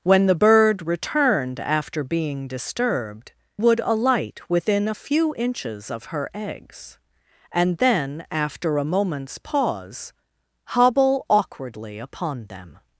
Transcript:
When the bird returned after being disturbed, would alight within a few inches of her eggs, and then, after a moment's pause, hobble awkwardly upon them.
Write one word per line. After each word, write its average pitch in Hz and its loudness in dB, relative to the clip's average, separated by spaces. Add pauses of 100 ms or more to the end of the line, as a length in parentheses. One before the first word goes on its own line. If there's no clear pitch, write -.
When 190 6
the 185 4
bird 214 4
returned 170 0
after 151 -2
being 143 -4
disturbed, 123 -6 (220)
would 226 4
alight 220 -2
within 202 2
a 214 -2
few 311 -2
inches 123 -6
of 117 -6
her 147 -4
eggs, - -10 (520)
and 175 2
then, 160 0
after 151 -2
a 143 0
moment's 156 -2
pause, 120 -4 (520)
hobble 262 4
awkwardly 113 -2
upon 131 -6
them. 92 -14 (220)